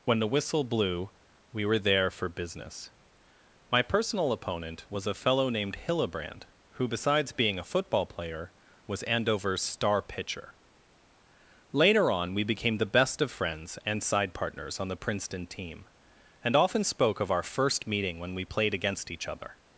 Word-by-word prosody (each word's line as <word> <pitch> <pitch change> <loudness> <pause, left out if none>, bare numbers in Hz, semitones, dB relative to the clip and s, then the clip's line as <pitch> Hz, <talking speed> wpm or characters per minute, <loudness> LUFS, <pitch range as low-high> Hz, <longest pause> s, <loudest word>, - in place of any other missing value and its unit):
When 120 -3 +3
the 110 -1 +1
whistle 150 +4 +1
blew, 100 -6 -1 0.4
we 105 - -3
were 110 +2 +3
there 95 -2 +4
for 90 - -5
business. 85 -1 -10 0.8
My - - +6
personal - - +1
opponent 80 -1 -6
was 100 -1 -6
a 105 - 0
fellow 130 +5 +2
named 105 -5 -2
Hillebrand, 170 -1 -3 0.3
who 125 - -2
besides 135 +4 +1
being 110 -6 +2
a - - -7
football 185 - 0
player 85 +1 -9 0.4
was - - -5
Andover's 110 -5 +1
star 105 -3 +1
pitcher. - - -8 1.2
Later 190 +9 +7
on 90 0 -1
we 105 +2 0
became 115 +1 +1
the 110 - +1
best 130 +8 +4
of 150 - +3
friends 80 -6 -5
and 105 0 0
side 100 -3 +1
partners - - -6
on 95 - -3
the 95 -1 -5
Princeton 95 -4 -5
team, 85 -6 -11 0.6
and - - +2
often - - +5
spoke - - +2
of - - -2
our - - +2
first 135 0 +1
meeting 100 -5 -2
when 90 +1 -7
we 95 0 -4
played 105 +1 +1
against 100 -2 -2
each 85 - -6
other. - - -10
105 Hz, 165 wpm, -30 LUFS, 95-115 Hz, 1.2 s, Later